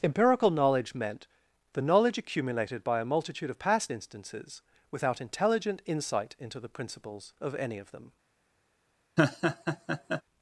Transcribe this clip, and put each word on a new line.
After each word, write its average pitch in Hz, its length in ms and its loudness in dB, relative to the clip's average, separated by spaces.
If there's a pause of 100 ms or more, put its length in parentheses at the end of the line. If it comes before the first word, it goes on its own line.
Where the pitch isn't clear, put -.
Empirical 226 460 6
knowledge 135 460 4
meant 107 320 -6 (460)
the 139 80 -2
knowledge 202 360 4
accumulated 123 680 -4
by 117 160 0
a 113 60 -4
multitude 147 460 -4
of 120 80 -10
past 208 340 0
instances 110 720 -12 (300)
without 127 280 -2
intelligent 208 680 -2
insight 135 500 -2
into 123 220 -12
the 113 100 -12
principles 107 720 -12
of 139 140 -4
any 117 240 -4
of 98 120 -16
them. 120 200 -18 (2250)